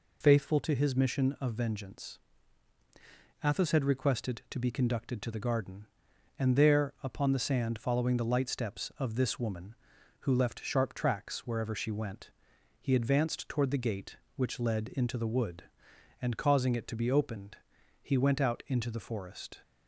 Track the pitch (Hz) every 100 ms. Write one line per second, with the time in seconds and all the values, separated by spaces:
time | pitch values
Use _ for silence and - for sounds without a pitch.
0 | _ _ 147 143 - 147 - 127 143 131
1 | 131 - 131 139 127 110 117 104 98 -
2 | - - _ _ _ _ _ _ _ -
3 | - - _ _ 147 147 175 156 139 135
4 | 143 120 - 120 _ 127 123 120 123 117
5 | - 117 - 107 117 117 95 98 104 _
6 | _ _ _ - 131 127 151 147 139 _
7 | 131 - 139 135 - 131 117 113 - 123
8 | 123 123 117 123 131 - 107 - - -
9 | 127 110 127 - 117 90 92 - _ _
10 | _ _ - 127 123 - - 139 131 -
11 | 147 101 - - - 113 110 107 - 107
12 | 107 95 - _ _ _ _ _ - 127
13 | 117 139 156 - - - 139 135 120 98
14 | - - _ - 127 - 117 110 110 -
15 | 120 120 113 123 101 85 - _ - -
16 | - _ 123 117 147 143 127 120 - 110
17 | 117 139 143 110 101 - _ _ _ _
18 | - 131 139 139 131 120 - 127 117 110
19 | - 110 92 - - - _ _